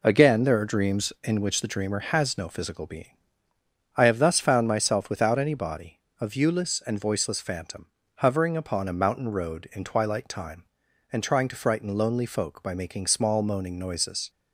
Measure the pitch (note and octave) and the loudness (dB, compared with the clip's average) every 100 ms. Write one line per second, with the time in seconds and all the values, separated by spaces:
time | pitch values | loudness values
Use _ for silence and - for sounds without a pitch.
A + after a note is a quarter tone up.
0 | A2 G#2+ C#3+ A2 C3 A2+ G#2 A2 G2 G2+ | 4 8 8 8 4 2 2 0 2 0
1 | - - - A2 G2+ - - - G2 G2+ | -4 -6 -2 0 0 -2 -4 -4 -4 -4
2 | - D#3+ C3+ - F2 - E2+ E2 D#2 D#2+ | 0 0 0 -4 -8 -6 -8 -8 -10 -10
3 | - _ _ _ _ _ _ _ _ - | -14 _ _ _ _ _ _ _ _ 4
4 | A#2+ A2+ D#3 - - B2+ A2+ G#2+ - G#2 | 4 6 2 4 2 4 2 0 2 0
5 | - G#2 A2 B2 C#3+ C#3 E2+ D#2+ E2+ _ | -2 0 2 2 -2 -4 -6 -8 -12 _
6 | _ _ A2 B2+ D3+ F3 F3+ - - G#2 | _ _ -8 0 0 0 -4 -6 -4 -4
7 | G#2+ G#2 - G#2 - F2 E2+ - - _ | -2 -2 -2 -6 -8 -10 -10 -16 -18 _
8 | _ - C3 D3 E3 D#3+ - G2+ F#2+ F2 | _ 0 2 2 0 -2 -4 -4 -2 2
9 | F#2+ B2 A#2+ G2 E2 D#2+ - G2+ F#2 A2+ | 0 0 -4 -4 -4 -6 -10 -10 -2 0
10 | G#2+ G#2+ - - E2 E2+ _ _ _ _ | 0 -2 -6 -10 -10 -12 _ _ _ _
11 | _ A#2 - C#3 C3 - A#2+ A2 G#2 G2+ | _ -4 0 0 0 -2 0 0 -2 0
12 | A2 A#2+ A#2+ - D#2+ - F#2+ F2+ F2+ G#2 | 0 0 -2 -2 -4 -6 -8 -6 -6 -4
13 | F#2 - A2+ G#2+ G#2 G2 F#2 F2+ F#2 E2+ | -2 0 2 2 0 -2 -4 -6 -6 -4
14 | - F#2 - _ _ | -4 -6 -10 _ _